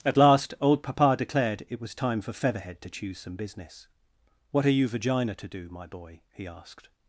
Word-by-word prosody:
At 135 -1 0
last 140 0 +7
old 145 +1 +4
papa 135 0 +3
declared 120 -7 -2
it 120 - -8
was 115 -2 -11
time 120 -5 -3
for 115 +4 -10
Featherhead 100 -7 -4
to 90 - -14
choose 95 +1 -10
some 90 - -12
business. 100 -6 -13 0.6
"What 140 0 +1
are 140 -1 +4
you 135 -1 +3
vagina 120 -1 -2
to - - -13
do, 90 -3 -13
my 90 0 -14
boy?" 85 -3 -17
he - - -12
asked. - - -18
115 Hz, 205 wpm, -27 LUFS, 95-135 Hz, 0.6 s, last